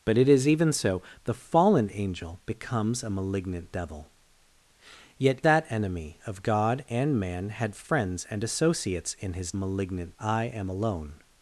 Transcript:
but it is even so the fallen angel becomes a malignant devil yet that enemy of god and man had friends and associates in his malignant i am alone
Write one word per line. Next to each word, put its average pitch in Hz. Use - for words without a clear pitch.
but 110
it 131
is 139
even 156
so 95
the 120
fallen 165
angel 92
becomes 113
a 110
malignant 95
devil 78
yet 131
that 156
enemy 90
of 95
god 113
and 120
man 92
had 104
friends 95
and 104
associates 113
in 95
his 90
malignant 95
i 113
am 104
alone 92